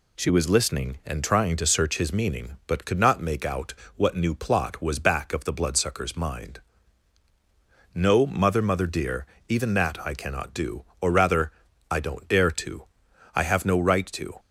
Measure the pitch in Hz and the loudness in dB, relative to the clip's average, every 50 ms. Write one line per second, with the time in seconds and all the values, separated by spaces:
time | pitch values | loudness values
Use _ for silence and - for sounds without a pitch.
0 | _ _ _ - - 104 87 87 80 80 95 117 120 - - 71 65 64 64 - | _ _ _ -4 0 4 4 4 4 6 4 4 4 2 -2 -4 -4 -6 -8 -12
1 | _ - 73 78 71 - 104 107 110 87 85 78 87 - - - 80 78 - - | _ -8 -6 -6 0 2 2 2 2 2 0 0 0 0 2 2 0 -2 0 -2
2 | 87 76 92 104 117 98 71 60 60 62 69 - _ - 80 - - - 95 87 | -2 -2 -2 -2 -2 -2 -4 -6 -10 -12 -16 -18 _ -4 -4 -4 -2 -4 0 4
3 | 110 127 127 - 82 82 76 71 - 73 69 67 67 - - - - - _ - | 4 4 2 2 -2 -6 -4 -4 -4 -4 -4 -6 -8 -10 -14 -18 -20 -20 _ 0
4 | 98 95 - 92 85 85 80 - - - 123 98 65 58 - - - 80 73 67 | 0 0 2 0 -2 -2 -2 -4 -2 0 0 0 0 -4 -8 -6 -6 -4 -4 0
5 | 80 95 85 76 - _ - 73 - - 71 - 85 69 67 - - 73 - - | 0 0 0 0 -4 _ -8 -6 -4 -6 -4 -2 -4 0 0 -2 -2 -2 -6 -8
6 | 67 - - 82 85 76 64 58 - - 67 - _ _ _ _ _ _ _ _ | -10 -8 -6 -4 -4 -4 -6 -8 -12 -14 -18 -20 _ _ _ _ _ _ _ _
7 | _ _ _ _ _ _ _ _ _ _ _ _ _ _ _ _ _ _ _ 85 | _ _ _ _ _ _ _ _ _ _ _ _ _ _ _ _ _ _ _ 0
8 | 90 98 101 117 135 139 - - 95 98 95 113 110 101 95 90 92 85 82 85 | 4 6 6 6 4 2 2 2 2 4 4 4 2 2 2 0 0 0 0 -2
9 | 69 64 64 65 69 _ _ _ _ - 117 117 123 113 101 98 87 80 73 - | -2 -2 -4 -6 -8 _ _ _ _ -2 -2 0 0 0 2 2 0 0 -2 -6
10 | - 80 73 - - 73 65 65 - 64 - - 82 - - - - _ _ _ | -8 -8 -8 -6 -8 -8 -6 -6 -8 -8 -6 -6 -6 -4 -6 -10 -14 _ _ _
11 | - 90 87 95 92 87 85 82 78 78 _ _ _ _ _ _ _ _ 82 78 | 0 2 6 6 6 6 4 2 2 0 _ _ _ _ _ _ _ _ -4 -4
12 | 76 - 69 - - - 101 95 92 85 76 - - - - - - _ _ _ | -2 -4 -8 -8 -2 2 2 4 4 2 0 -2 -8 -8 -12 -12 -16 _ _ _
13 | _ _ _ _ - - _ - 85 85 98 92 - 98 92 90 87 92 92 95 | _ _ _ _ -20 -6 _ -4 0 0 0 0 2 2 2 2 4 2 2 2
14 | 95 - - - - - - - _ _ | 0 -6 -10 -10 -10 -10 -12 -16 _ _